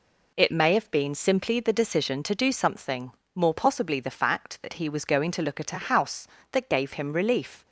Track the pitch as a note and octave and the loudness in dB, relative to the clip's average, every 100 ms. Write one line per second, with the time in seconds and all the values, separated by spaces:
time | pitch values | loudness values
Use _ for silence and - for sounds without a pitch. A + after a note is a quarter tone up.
0 | _ _ _ - F3+ D#3+ D#3+ G#3 - D3+ | _ _ _ 0 2 4 4 4 2 0
1 | C#3+ D3 - F#3+ - A#3 A3+ G#3+ A3+ D#3+ | 0 0 2 2 2 0 0 0 0 0
2 | - C3+ D3 G3+ C4 B3+ E3 - - B2+ | 0 -4 -2 0 0 2 -2 -2 -8 -6
3 | B2+ _ _ - E3 D#3+ C4+ - F3 C#3 | -8 _ _ 0 0 4 0 0 -2 -2
4 | C3 - B2 D#3 - - - - D#3 D3 | -4 0 0 0 -6 -14 -12 -6 -4 -4
5 | - C#3+ E3 F3 D3+ - D3+ F#3 - B3 | 0 2 2 -2 -4 -4 -8 -8 0 0
6 | C#3+ - - - _ C4 B3+ C3+ C3+ - | 0 -8 -14 -20 _ -4 0 -2 -2 -4
7 | C#3+ D#3 G#3 A#3+ C3 - _ | -2 0 2 0 -2 -16 _